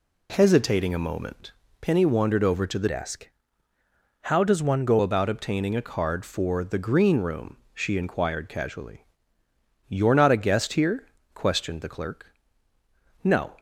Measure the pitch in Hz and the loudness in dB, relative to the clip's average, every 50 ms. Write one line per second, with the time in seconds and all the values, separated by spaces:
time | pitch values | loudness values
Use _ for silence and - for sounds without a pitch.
0 | _ _ _ _ _ _ - - 202 196 185 147 - - 107 95 95 90 87 85 | _ _ _ _ _ _ 4 4 6 6 6 4 4 4 0 0 0 0 -2 -2
1 | 82 80 80 80 80 - - _ - - _ _ _ _ _ _ - - 160 180 | -2 -4 -4 -6 -8 -12 -14 _ -20 -20 _ _ _ _ _ _ -4 0 2 2
2 | 185 160 120 110 107 107 107 104 104 95 90 90 95 90 - 98 95 104 73 64 | 4 4 4 2 2 2 2 2 2 2 2 0 -2 -4 -2 -2 -2 -2 -4 -4
3 | - - - _ - _ _ _ _ _ _ _ _ _ _ _ _ _ _ _ | -8 -12 -14 _ -16 _ _ _ _ _ _ _ _ _ _ _ _ _ _ _
4 | _ _ _ _ - - 151 170 202 190 202 165 151 143 135 135 131 117 113 110 | _ _ _ _ -6 -2 0 2 4 2 2 2 2 0 0 0 2 2 4 4
5 | 101 92 101 95 98 101 107 - - - 101 98 98 98 107 117 117 - - - | 2 2 0 0 0 0 -4 -6 -4 -4 -4 -2 -2 -2 -4 -4 -6 -6 -6 -4
6 | 85 80 85 90 95 - - - 92 90 90 90 90 92 - 98 92 104 123 170 | -2 -2 -4 -4 -8 -10 -6 -4 -2 -2 -2 -4 -4 -4 -4 -4 -2 0 2 2
7 | 208 202 170 120 92 85 78 - 57 - - _ _ _ _ - - - 101 92 | 4 4 2 2 0 -4 -6 -8 -10 -14 -18 _ _ _ _ -8 -6 -4 -2 -2
8 | 87 87 - - 87 82 80 78 80 - - 85 67 69 - - - 57 55 - | -4 -4 -4 -2 -2 -2 -2 -6 -8 -8 -8 -8 -8 -8 -10 -12 -14 -16 -18 -20
9 | _ _ _ _ _ _ _ _ _ _ _ _ _ _ _ _ _ _ 98 95 | _ _ _ _ _ _ _ _ _ _ _ _ _ _ _ _ _ _ -2 2
10 | 104 113 131 147 147 143 131 107 98 101 95 113 - - - 160 156 165 214 269 | 4 4 6 6 6 6 4 4 2 2 2 2 0 -2 0 0 0 0 -2 -6
11 | - _ _ _ _ _ _ - - 98 87 - - - 82 80 - - - - | -10 _ _ _ _ _ _ -2 -2 0 0 0 -4 -6 -10 -10 -10 -12 -10 -8
12 | 82 82 - _ - _ _ _ _ _ _ _ _ _ _ _ _ _ _ _ | -10 -10 -10 _ -20 _ _ _ _ _ _ _ _ _ _ _ _ _ _ _
13 | _ _ _ _ - 185 175 107 - - - - | _ _ _ _ 0 0 0 0 0 -6 -12 -20